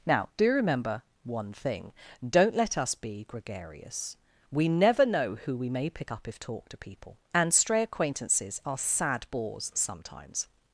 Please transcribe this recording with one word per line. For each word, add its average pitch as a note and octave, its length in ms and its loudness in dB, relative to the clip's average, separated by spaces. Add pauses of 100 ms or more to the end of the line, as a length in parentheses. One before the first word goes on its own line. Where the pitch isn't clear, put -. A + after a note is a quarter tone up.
'Now, A#2+ 300 2
do A3+ 160 4
remember B2+ 520 0 (200)
one A2+ 300 -6
thing: G2 400 -6 (340)
don't F3+ 280 6
let A3+ 220 2
us C3+ 180 0
be G#2+ 320 -10
gregarious. F2+ 880 -10 (340)
We D#3 160 2
never G3+ 380 6
know C#3+ 300 0
who C3 200 -4
we B2 140 -2
may B2+ 200 -2
pick - 220 -10
up A2+ 180 -8
if A2 120 -12
talk - 300 -10
to - 80 -16
people; F#2+ 400 -16 (160)
and E3+ 200 4
stray A3 280 4
acquaintances - 800 -2
are C3+ 140 -4
sad C3+ 520 -2
bores G#2+ 440 -6
sometimes. - 760 -6 (260)